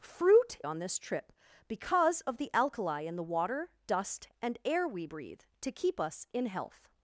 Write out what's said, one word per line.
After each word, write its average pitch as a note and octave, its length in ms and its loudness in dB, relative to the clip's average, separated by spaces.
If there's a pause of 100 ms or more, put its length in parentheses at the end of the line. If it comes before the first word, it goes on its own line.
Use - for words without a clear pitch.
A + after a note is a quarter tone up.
Fruit G#4 640 6
on D#3 140 -4
this F3+ 200 -6
trip, - 320 -6 (380)
because E4 540 2
of B3 160 -4
the C#4+ 160 -6
alkali F#3 480 0
in E3 140 -6
the F3 60 -4
water, E3+ 460 -2 (180)
dust, - 420 -4 (120)
and A#3+ 240 -4
air E4+ 240 0
we F3 180 -6
breathe, C#3+ 360 -12 (220)
to C4 100 -6
keep - 280 -2
us - 320 -4
in B3 140 -2
health. - 440 -8 (140)